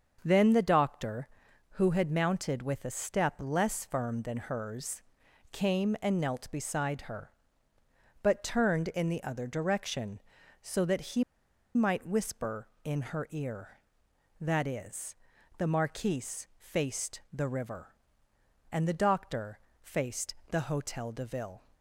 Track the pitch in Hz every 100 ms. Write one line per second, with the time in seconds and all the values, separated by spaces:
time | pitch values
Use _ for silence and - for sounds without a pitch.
0 | _ - 165 190 214 226 185 165 143 -
1 | 117 110 139 - _ _ _ - 190 175
2 | 165 165 165 185 - 131 127 139 127 -
3 | - 196 160 - 139 156 214 - - 135
4 | 120 117 117 117 - 123 107 113 - -
5 | - _ _ _ - - 196 185 202 214
6 | 202 190 147 127 - 151 - 156 143 143
7 | - 107 101 _ _ _ _ _ _ _
8 | _ - 202 185 - 233 226 165 165 175
9 | 165 170 - 123 123 156 165 196 - 139
10 | 107 101 - - - _ - - 175 185
11 | - 240 247 _ _ _ _ 240 214 185
12 | 165 214 - - 113 110 - _ - 147
13 | 123 160 - 156 135 104 - - _ _
14 | _ _ _ _ 156 160 143 123 95 -
15 | - - - _ _ - 165 160 156 -
16 | 220 139 - - - - - 175 139 -
17 | - - _ 143 139 127 117 101 - _
18 | _ _ _ _ _ _ - 165 160 165
19 | 202 190 - 127 107 104 _ _ - 156
20 | 127 - - - - 165 131 147 - 135
21 | 117 113 120 127 107 95 - _